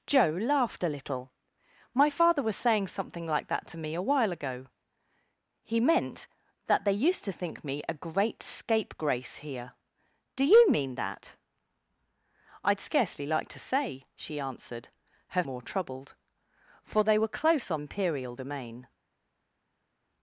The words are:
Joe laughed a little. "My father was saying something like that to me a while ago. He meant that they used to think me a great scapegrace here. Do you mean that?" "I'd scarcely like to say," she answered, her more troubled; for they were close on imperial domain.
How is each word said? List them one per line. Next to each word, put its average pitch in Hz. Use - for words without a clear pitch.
Joe 175
laughed 226
a 170
little. 135
"My 285
father 339
was 220
saying 214
something 165
like 156
that -
to -
me 156
a 170
while 233
ago. 131
He 226
meant 226
that 196
they 202
used 370
to 196
think 170
me 143
a 165
great 170
scapegrace -
here. 123
Do 262
you 415
mean 139
that?" 98
"I'd 202
scarcely -
like 156
to -
say," 214
she -
answered, 127
her 180
more 131
troubled; 135
for -
they 214
were 214
close 311
on 147
imperial 147
domain. 127